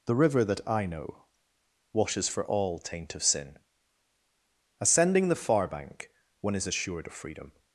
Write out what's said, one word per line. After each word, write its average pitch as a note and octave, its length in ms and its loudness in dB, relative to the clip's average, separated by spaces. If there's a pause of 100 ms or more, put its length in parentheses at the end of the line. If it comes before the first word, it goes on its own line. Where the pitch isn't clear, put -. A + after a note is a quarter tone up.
The A#2+ 100 2
River C#3 300 6
that G2 220 -2
I A2 180 0
know D#2+ 400 -10 (680)
washes G#2 340 0
for - 180 -4
all G2 360 0
taint E2 360 -10
of D#2 80 -8
sin. C#2+ 360 -2 (1200)
Ascending F#3 480 4
the E3+ 60 2
far G#2 320 2
bank - 460 -12 (300)
one G2+ 140 -2
is F#2+ 120 -4
assured F2 420 -6
of - 60 -12
Freedom. C#2+ 400 -14 (200)